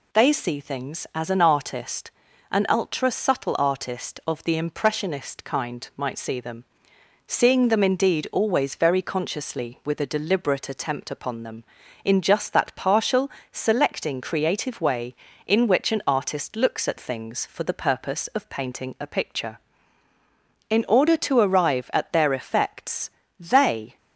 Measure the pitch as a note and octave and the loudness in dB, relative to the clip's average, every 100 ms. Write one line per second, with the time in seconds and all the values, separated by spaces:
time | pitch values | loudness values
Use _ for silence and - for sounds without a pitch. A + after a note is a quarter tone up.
0 | _ G#3 C4 D4 - C#3+ - C3 C3 D#3+ | _ 4 4 2 -2 -6 -6 -8 -6 -10
1 | - D#3+ D#3+ F#3+ E3 C#3+ - B2+ A#2 - | -8 -6 -2 4 4 4 0 -8 -8 -10
2 | - _ _ _ _ G3 G3+ A#3 - - | -12 _ _ _ _ -2 0 0 -2 -2
3 | B3+ - - C4 - - C#3+ C3+ - B2 | -2 0 -2 -2 -2 0 0 0 -6 -8
4 | - - - D#3 - D#3+ E3 - G#3+ - | -10 -8 -6 -4 -2 -2 -4 0 0 0
5 | F#3+ C#3 - - - C#3+ A#2+ A#2+ - - | -6 -6 -8 -14 -6 -4 -4 -8 -14 -6
6 | C#3 - - B2+ B2 A#2 - _ _ _ | -6 -4 -6 -6 -6 -12 -16 _ _ _
7 | _ _ _ - A#3+ C4 A#3+ A3 F#3+ F#3+ | _ _ _ 2 4 6 4 4 2 4
8 | F#3+ D#3+ - F3+ G#3+ E3+ C#3 - E3 F#3 | 2 2 0 0 2 0 0 2 2 2
9 | - F#3+ F3+ D#3 - C3+ A#2+ B2 D3 D3 | -2 -4 -4 -6 -6 -6 -8 -8 -6 -4
10 | C#3+ D3+ D#3 F#3 - C#3 - C3+ - D3 | -2 -2 0 0 0 -2 -4 -8 -6 -6
11 | - C#3 B2+ A#2 A2+ A2 - _ - - | -8 -8 -6 -6 -10 -14 -18 _ -20 -6
12 | - G3 F3+ G#3 - D#3 - - F#3 G#3+ | 2 2 4 2 2 0 0 -4 2 2
13 | - B3+ C#4 - - - - A#3 C#4+ - | 4 0 0 -10 -14 -4 0 2 0 -2
14 | D#3 C3 - D#3 D3+ F#3 C4 A#3 D#3+ B2 | -6 -6 -4 0 0 0 -4 -2 -2 0
15 | A#2+ - - - - G#3+ A#3+ F#3 - A3 | -6 -12 -20 -20 0 2 4 2 2 0
16 | - C3+ - D3 - D3 D#3+ - - - | 2 0 -2 -8 -8 -2 -2 0 -6 -6
17 | - A#2 A2+ - - - D#3+ - D3 C3 | -8 -6 -6 -8 -10 -6 -6 -2 0 0
18 | - D3 - A3 - - B2+ - C3 - | -4 -6 -6 -8 -8 -6 -6 -6 -10 -8
19 | C#3+ - - - A2+ A2 _ _ _ _ | -6 -4 -4 -6 -8 -12 _ _ _ _
20 | _ _ _ _ _ _ _ A3+ - A#3+ | _ _ _ _ _ _ _ 0 4 4
21 | D4 E4 - C4 G3+ F#3 E3+ B2+ - - | 6 2 4 4 4 4 4 0 0 -2
22 | - E3 D3+ C3 - G#3 C#3 - - - | 0 2 2 0 0 0 0 -4 -10 -8
23 | - _ _ _ E3+ B3+ B3+ A2+ A2 _ | -8 _ _ _ 2 4 4 0 -8 _
24 | _ | _